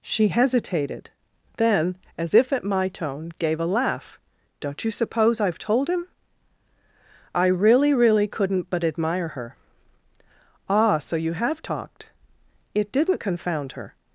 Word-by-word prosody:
She 215 -1 +2
hesitated; 235 - 0 0.5
then, 200 -7 +2 0.2
as 165 -1 -4
if 250 +5 +6
at 265 - 0
my 190 -1 0
tone, 160 -2 -7
gave 160 -1 -1
a 165 - -1
laugh. 225 +10 -1 0.4
"Don't 145 +6 -6
you 225 - +1
suppose 225 0 +1
I've 185 -5 0
told 245 +8 0
him?" 350 0 -1 1.3
I 180 +1 +3
really 225 +11 +5
really 225 -5 +5
couldn't 195 -3 -2
but 175 -2 -1
admire 165 +1 -1
her. 120 -5 -10 1.1
"Ah 210 -4 +4
so 165 +2 -2
you 160 +1 -2
have 290 - -2
talked!" - - -8 0.6
It 210 -1 0
didn't 325 +7 +1
confound 175 - -3
her. - - -12
195 Hz, 140 wpm, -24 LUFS, 165-230 Hz, 1.3 s, if